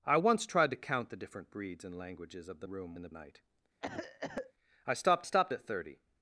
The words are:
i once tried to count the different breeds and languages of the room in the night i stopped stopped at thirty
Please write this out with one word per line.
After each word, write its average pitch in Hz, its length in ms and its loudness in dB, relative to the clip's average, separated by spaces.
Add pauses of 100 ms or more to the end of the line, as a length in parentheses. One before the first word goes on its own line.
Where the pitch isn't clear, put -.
i 147 140 6
once 214 300 4
tried 160 240 4
to - 40 -2
count 127 360 -2
the 113 40 -8
different 92 360 -12
breeds 98 340 -6
and 90 100 -8
languages 87 540 -10
of 87 100 -10
the 98 80 -10
room 95 280 -8
in 87 100 -10
the 87 80 -10
night 78 300 -16 (1500)
i 131 80 2
stopped 175 320 4
stopped 185 300 2
at - 120 -6
thirty 82 380 -6 (200)